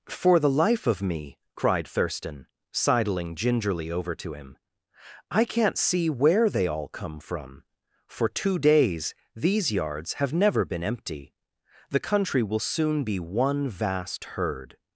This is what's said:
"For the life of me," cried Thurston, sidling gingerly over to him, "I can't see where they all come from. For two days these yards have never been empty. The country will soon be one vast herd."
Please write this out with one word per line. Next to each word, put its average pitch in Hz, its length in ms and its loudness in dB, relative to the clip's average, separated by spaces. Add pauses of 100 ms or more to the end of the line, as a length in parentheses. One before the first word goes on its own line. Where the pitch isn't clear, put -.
"For 180 320 4
the 143 100 4
life 165 380 2
of 107 140 2
me," 80 360 -4 (180)
cried 92 320 2
Thurston, 82 600 -4 (240)
sidling 98 640 0
gingerly 98 560 0
over 85 240 -2
to 80 180 -8
him, 69 240 -14 (720)
"I 226 160 2
can't 226 320 0
see 170 320 0
where 160 400 4
they 107 180 2
all 78 200 -2
come 78 320 -8
from. 71 440 -8 (440)
For - 200 -2
two 190 320 0
days 123 540 4 (220)
these 175 360 0
yards 80 420 -4
have 139 200 -2
never 160 320 2
been 85 180 -4
empty. 85 500 -6 (560)
The 139 100 0
country 196 440 0
will 107 160 0
soon 151 440 -2
be 104 160 -2
one 127 500 0
vast 95 540 -4
herd." 69 540 -6 (180)